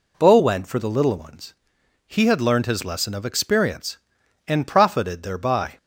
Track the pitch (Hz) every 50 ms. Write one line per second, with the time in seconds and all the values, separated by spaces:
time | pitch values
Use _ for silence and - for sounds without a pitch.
0 | _ _ _ _ 151 180 220 233 165 120 101 92 92 - - 123 107 107 107 127
1 | 147 139 104 82 76 78 - - - - _ _ _ _ _ _ _ _ _ _
2 | _ _ - 208 220 233 226 147 120 120 120 120 120 120 113 98 - 92 82 -
3 | - 104 101 101 92 - - - - - 208 220 202 117 78 - - - - _
4 | _ _ _ _ _ _ _ _ _ - 151 151 139 - - 190 208 202 - 123
5 | 104 90 87 85 85 98 92 87 92 127 127 113 87 76 - _ _